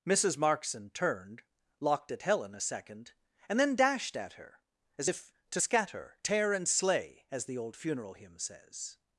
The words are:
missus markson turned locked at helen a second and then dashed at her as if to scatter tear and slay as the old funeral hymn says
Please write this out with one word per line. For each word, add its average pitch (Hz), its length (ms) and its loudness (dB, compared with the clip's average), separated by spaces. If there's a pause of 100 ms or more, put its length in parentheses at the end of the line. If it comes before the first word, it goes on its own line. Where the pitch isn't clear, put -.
missus 269 320 4
markson 143 580 0
turned 107 500 -2 (360)
locked 147 320 0
at 117 120 -6
helen 139 320 0
a 101 60 -10
second 110 520 -8 (340)
and 220 120 2
then 277 160 2
dashed 262 420 2
at 98 160 -6
her - 280 -20 (360)
as 143 120 2
if - 240 -2 (180)
to 185 100 -4
scatter 175 640 0
tear 208 320 2
and 185 140 -2
slay - 640 0
as 131 140 -4
the 127 120 -6
old 113 200 -6
funeral 120 380 -4
hymn 87 240 -20
says - 580 -10 (220)